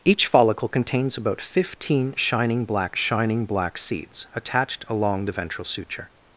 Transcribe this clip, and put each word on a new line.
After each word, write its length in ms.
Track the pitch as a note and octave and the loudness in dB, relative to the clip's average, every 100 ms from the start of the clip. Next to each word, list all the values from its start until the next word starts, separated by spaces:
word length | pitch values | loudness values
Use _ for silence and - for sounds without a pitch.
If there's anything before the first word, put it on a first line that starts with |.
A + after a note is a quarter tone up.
Each 220 | - - | 4 4
follicle 420 | - C3+ A2+ G#2+ A#2 | 6 6 6 2 -2
contains 480 | C3 A#2+ B2+ C3+ | 0 0 0 0
about 240 | - G#2+ F#2 | -2 -2 -4
fifteen 760 | - F#3 F3+ - - C#3+ C3 - | -2 -2 -2 -6 0 0 0 -2
shining 480 | - A#2 A#2 A#2 | -2 0 2 0
black 320 | A2+ G#2 F2+ - | 0 0 -2 -2
shining 500 | - A2 A2+ A2+ G#2+ | 0 2 2 0 0
black 340 | G2+ F2 - | 0 -2 -4
seeds 480 | - F2+ - - - | -4 -6 -6 -12 -10
attached 500 | A#2+ - B2+ C3+ - - | -10 -2 -2 -2 -6 -4
along 380 | G#2+ G#2 G2 G2+ | 0 0 0 -2
the 60 | |
ventral 320 | F#2+ F2 - | -4 -6 -8
suture. 460 | F2+ - - - - _ _ | -6 -8 -8 -12 -14 _ _